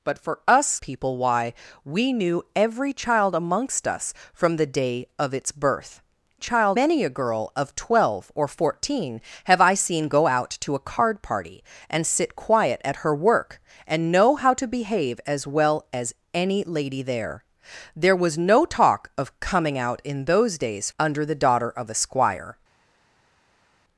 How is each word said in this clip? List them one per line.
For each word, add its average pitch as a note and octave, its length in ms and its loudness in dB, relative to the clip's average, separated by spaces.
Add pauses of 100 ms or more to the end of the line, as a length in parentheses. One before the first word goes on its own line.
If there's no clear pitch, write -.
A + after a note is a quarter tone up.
But - 160 -4
for - 280 -8
us C4 340 4
people C3 360 -6
why, A#2+ 380 0 (300)
we A3 280 -2
knew F3 320 0 (100)
every A3+ 380 0
child G#3 420 0
amongst F3 540 -2
us - 240 -6 (200)
from E3+ 240 0
the D3+ 100 2
day B2+ 400 -2 (120)
of C#3 140 -2
its C3 180 -6
birth; C#3 520 -4 (340)
child A3 420 2
many C#4 320 2
a C3 100 -4
girl A2+ 400 -2
of C#3 180 -4
twelve C#3+ 640 0
or D3 120 0
fourteen D#3 720 -4 (240)
have F#3 160 4
I F#3 140 4
seen D#3 340 -2
go D3+ 180 2
out B2+ 220 -2 (100)
to C#3+ 160 -4
a - 100 -10
card A3 360 -2
party, F#2 420 -8 (260)
and D#3 160 -2
sit - 300 -2
quiet G3+ 480 0
at C#3 140 -4
her D3+ 180 0
work, F#3 460 0 (240)
and E3 260 -2
know G#3+ 240 6
how C4 200 2
to C4 120 -6
behave G3 580 -4
as D3 220 -4
well D3+ 460 2
as B2 200 -6 (200)
any F#3+ 320 -2
lady C#3 360 -4
there. A2+ 440 -6 (500)
There F3+ 200 4
was E3+ 220 0
no G#3+ 280 4
talk C#3+ 500 2
of - 240 -8
'coming D#3 380 -2
out' B2 260 -4
in C#3 220 -6
those F#3 320 2
days A2 400 -6
under D3+ 260 0
the D3+ 120 -2
daughter B2 340 2
of A#2+ 180 -10
a A2 60 -10
Squire." G2+ 640 -2 (1400)